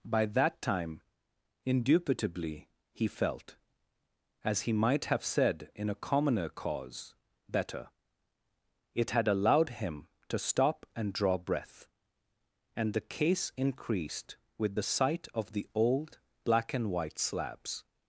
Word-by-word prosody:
By 110 Hz, -1 st, +2 dB
that 130 Hz, +10 st, +2 dB
time 85 Hz, -, -2 dB, 0.6 s
indubitably 125 Hz, -, +1 dB, 0.2 s
he -, -, 0 dB
felt, -, -, -3 dB, 0.9 s
as 105 Hz, -2 st, +2 dB
he 115 Hz, -, 0 dB
might 115 Hz, +7 st, +3 dB
have -, -, +1 dB
said 75 Hz, -1 st, +2 dB
in 105 Hz, 0 st, -2 dB
a -, -, -4 dB
commoner 125 Hz, -, +1 dB
cause, -, -, -6 dB, 0.3 s
better; -, -, -3 dB, 1.0 s
it 120 Hz, -, +1 dB
had 115 Hz, -2 st, +2 dB
allowed 110 Hz, +10 st, +5 dB
him 85 Hz, -10 st, -6 dB, 0.2 s
to -, -, 0 dB
stop -, -, +2 dB
and 105 Hz, -4 st, -2 dB
draw 95 Hz, -3 st, +2 dB
breath, 90 Hz, -, -5 dB, 0.9 s
and 110 Hz, -2 st, 0 dB
the 110 Hz, -, +1 dB
case 170 Hz, +4 st, +1 dB
increased 120 Hz, -, -2 dB, 0.2 s
with 105 Hz, -2 st, -1 dB
the 105 Hz, -, -1 dB
sight 155 Hz, -, +1 dB
of 110 Hz, -2 st, -4 dB
the 105 Hz, -, -4 dB
old 125 Hz, +8 st, +2 dB, 0.2 s
black 115 Hz, 0 st, +3 dB
and 115 Hz, -6 st, 0 dB
white 85 Hz, -3 st, -3 dB
slabs. -, -, -3 dB
110 Hz, 130 wpm, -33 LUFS, 100-130 Hz, 1.0 s, allowed